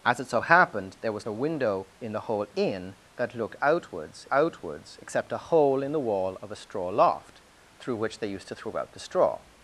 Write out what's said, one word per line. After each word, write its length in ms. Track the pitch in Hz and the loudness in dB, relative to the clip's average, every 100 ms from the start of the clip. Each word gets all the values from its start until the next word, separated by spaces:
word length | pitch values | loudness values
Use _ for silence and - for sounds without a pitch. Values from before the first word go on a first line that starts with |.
As 160 | 117 123 | 2 0
it 80 | 127 | 0
so 140 | 113 | 0
happened 560 | - 170 170 107 95 - | 6 8 8 2 -6 -4
there 100 | 113 | -4
was 160 | 104 117 | -4 -6
a 60 | |
window 540 | 107 147 160 120 95 98 - | -2 -2 2 2 0 -4 -12
in 140 | 117 | -8
the 80 | 107 | -6
whole 260 | - 107 104 | -2 -2 -2
inn 400 | - 202 98 92 98 - - | 0 -2 -2 -8 -14 -20 -6
that 180 | 117 | -6
looked 220 | 117 104 - | -4 -6 0
outwards 680 | 143 170 - 87 78 - - | 2 2 -2 -10 -10 -14 0
outwards 680 | 135 165 - 87 76 - - | 2 2 -2 -10 -10 -14 -20
except 300 | - 127 - | -4 -4 -2
a 40 | 113 | -8
hole 460 | - 165 143 135 | 2 4 6 4
in 100 | 139 | 0
the 80 | 156 | -2
wall 380 | 120 98 95 92 | 0 0 -2 -6
of 100 | 101 | -12
a 60 | 101 | -14
straw 320 | - 104 90 | -8 -6 -2
loft 520 | 110 165 - - - - - - - | 4 4 4 -10 -20 -20 -20 -20 -12
through 180 | - 113 | -6 -4
which 240 | 110 - | -4 -4
they 80 | 107 | -8
used 200 | 95 - | -8 -10
to 60 | |
throw 220 | 110 110 87 | -10 -8 -6
out 160 | - | -8
the 60 | - | -12
straw. 420 | - 185 127 50 - - | -4 2 2 2 -12 -20